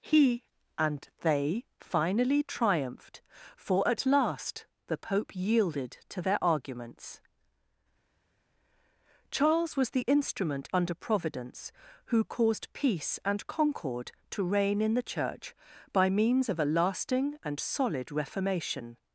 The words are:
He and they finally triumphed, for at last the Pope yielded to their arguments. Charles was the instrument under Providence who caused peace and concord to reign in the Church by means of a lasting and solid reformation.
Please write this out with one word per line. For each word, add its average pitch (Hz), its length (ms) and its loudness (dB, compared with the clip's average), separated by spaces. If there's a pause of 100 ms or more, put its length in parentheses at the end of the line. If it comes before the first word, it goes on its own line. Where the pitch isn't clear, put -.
He 269 420 4 (340)
and 151 300 -2 (140)
they 156 440 0 (140)
finally 226 640 0
triumphed, 165 800 -2 (340)
for - 320 0
at 233 180 -2
last 262 600 0 (220)
the 156 100 -2
Pope - 380 -4
yielded 185 640 0 (120)
to 175 140 -6
their 190 200 0
arguments. 127 800 -4 (2000)
Charles 320 460 2
was 269 160 0
the 247 140 -2
instrument 185 680 0
under 175 220 0
Providence 160 760 -4 (340)
who 226 180 2
caused - 480 -2
peace - 520 -2
and 202 220 -2
concord 147 680 -2 (180)
to 202 140 -2
reign 202 360 2
in 214 140 2
the 240 80 0
Church - 520 -6 (380)
by 185 160 4
means 226 400 2
of 160 100 0
a 160 60 2
lasting 196 800 0
and 147 160 -4
solid 175 500 -4
reformation. 147 840 -4 (200)